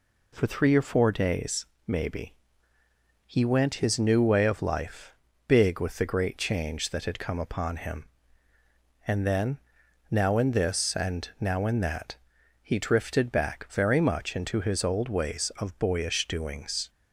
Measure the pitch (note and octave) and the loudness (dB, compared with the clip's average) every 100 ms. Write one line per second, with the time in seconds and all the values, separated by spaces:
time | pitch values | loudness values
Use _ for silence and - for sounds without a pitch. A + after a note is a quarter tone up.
0 | _ _ _ - A#2+ - C#3+ C#3+ - C3+ | _ _ _ -4 -4 2 4 4 2 4
1 | A2+ G2+ F#2 F2+ - - - _ - E2+ | 4 4 0 0 -4 -8 -10 _ -4 -2
2 | - - - _ _ _ _ _ _ _ | -2 -6 -12 _ _ _ _ _ _ _
3 | _ _ _ - A#2+ C3 C#3 - A#2 A2+ | _ _ _ 0 2 4 2 0 -2 2
4 | A2 A2+ A#2 G#2 G#2 G2+ F#2 D#2 D#2 - | 4 6 6 6 4 2 -2 -2 -4 -12
5 | - _ _ _ - B2+ G2 F2 E2+ - | -20 _ _ _ 4 6 6 2 -6 -4
6 | F#2 F#2 F#2 - - G2+ D#2 D#2 - D#2+ | -2 0 -2 -4 -4 -4 -4 -6 -6 -4
7 | F2+ F2 - F2 E2 - E2 E2+ E2 D#2 | -6 -8 -6 -6 -6 -4 -4 -6 -8 -10
8 | - _ _ _ _ _ _ _ _ _ | -14 _ _ _ _ _ _ _ _ _
9 | - G2+ G2 F#2+ A2 C#3 _ _ _ _ | -2 0 2 2 0 -4 _ _ _ _
10 | _ G#2+ G2 G#2+ C3 A2+ E2+ - - - | _ 2 4 4 2 2 0 0 -4 -2
11 | F#2 F2+ - _ G2+ F#2 G#2+ A#2 E2+ D#2+ | -4 -4 -8 _ -2 0 0 0 0 -4
12 | - - _ _ _ _ _ G#2+ - A2+ | -10 -18 _ _ _ _ _ -4 2 0
13 | - - B2 - D2 - - - G2+ C#3 | 2 -2 0 0 -2 -8 -8 -2 2 4
14 | D#3 D#2+ - F#2+ F2+ A2 G2 F#2+ F2+ F#2+ | 2 0 -6 -6 -4 -2 -2 -2 0 -2
15 | B2 F#2+ D#2 D#2 - - G2+ - G2+ F2 | -2 -2 -2 -4 -8 -6 -10 -2 -2 0
16 | E2 - - E2+ D#2 C#2+ - - - _ | -2 -4 -4 -4 -6 -8 -8 -8 -8 _
17 | _ | _